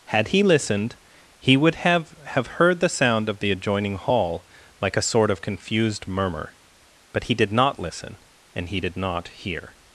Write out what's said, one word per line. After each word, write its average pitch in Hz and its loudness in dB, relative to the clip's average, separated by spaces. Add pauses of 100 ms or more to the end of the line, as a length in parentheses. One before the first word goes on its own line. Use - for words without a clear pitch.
Had 110 0
he 196 4
listened, 123 2 (420)
he 135 4
would 156 4
have 175 0 (100)
have - -4
heard 175 4
the 175 0
sound 113 2
of 101 -6
the 101 0
adjoining 101 0
hall 92 -2 (360)
like 98 0
a 107 0
sort 107 2
of 101 -2
confused 110 -4
murmur; 92 -4 (580)
but 113 -2
he 120 0
did 107 2
not 127 2
listen, - -10 (360)
and 87 -6
he 92 -4
did 87 -4
not 92 -4
hear. - -10 (180)